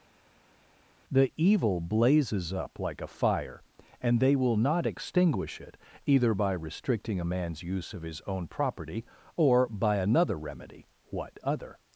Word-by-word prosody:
The 135 -1 +4
evil 160 - +3
blazes 110 - +2
up 95 - -6
like - - -5
a - - -6
fire; - - -2 0.4
and 120 -1 +3
they 135 +3 +5
will 125 -4 +2
not 150 +10 +2
extinguish 180 -3 0
it, - - -16 0.3
either 125 -6 +4
by 100 -1 +1
restricting 95 - -3
a 85 - -3
man's 85 -2 -4
use 90 0 -5
of 85 - -9
his 80 -2 -8
own 95 -3 -4
property, 115 - -4 0.3
or 130 -6 +5
by 105 -1 +1
another 105 - +3
remedy: 75 -4 -11 0.2
What - - -8
other? - - -4
110 Hz, 145 wpm, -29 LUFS, 90-130 Hz, 0.4 s, they